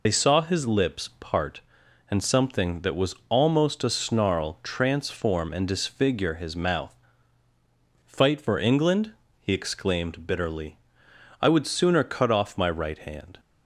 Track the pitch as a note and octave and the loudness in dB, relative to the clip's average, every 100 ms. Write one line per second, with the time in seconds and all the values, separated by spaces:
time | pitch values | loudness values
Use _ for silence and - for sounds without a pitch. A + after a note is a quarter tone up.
0 | A2 G#2 C#3+ D3+ D#3+ F3+ B2+ G#2 E2+ - | 2 2 4 4 2 -2 0 2 0 -2
1 | - _ - F#2+ C#2+ - _ _ _ _ | -14 _ -2 -2 -2 -10 _ _ _ _
2 | _ G2+ - C3 C3 - F2+ E2+ F2+ D#2+ | _ -2 2 2 2 0 -2 0 -2 0
3 | F#2 - _ A#2+ D#3 D#3+ D3+ - B2+ - | -2 -4 _ 2 4 2 0 0 -4 -2
4 | - A2+ G2+ E2+ D#2 E2 - - C3 C#3+ | -2 2 2 2 -2 -8 -12 -2 0 0
5 | - - A2+ F2+ D#2+ E2+ F#2+ F#2+ - - | -4 -4 0 0 -2 -4 -2 -2 -4 -2
6 | C#3 A#2+ F2+ D#2+ E2+ E2+ F2 E2+ C#2 _ | -2 0 -4 -4 -8 -4 -2 -2 -4 _
7 | _ _ _ _ _ _ _ _ _ _ | _ _ _ _ _ _ _ _ _ _
8 | _ - C#3 D3 - F2+ G2+ C#3 E3 G3 | _ 2 2 2 0 0 2 4 4 2
9 | G#3+ - _ _ - F#2+ - - F#2+ F2 | -2 -10 _ _ -2 -2 -2 -4 -2 0
10 | E2+ E2 E2 F2+ E2+ D#2+ D#2 - _ _ | -2 -8 -6 -4 -2 -4 -10 -14 _ _
11 | _ - - - C#3 D#3+ C#3 - F3+ E3+ | _ -20 -20 0 2 2 0 0 2 2
12 | C3 - B2 G#2+ G2+ - F2 E2 D#2 D#2 | 0 0 2 2 0 0 0 0 -4 -6
13 | - D2 D#2+ F2+ _ _ | -10 -14 -16 -20 _ _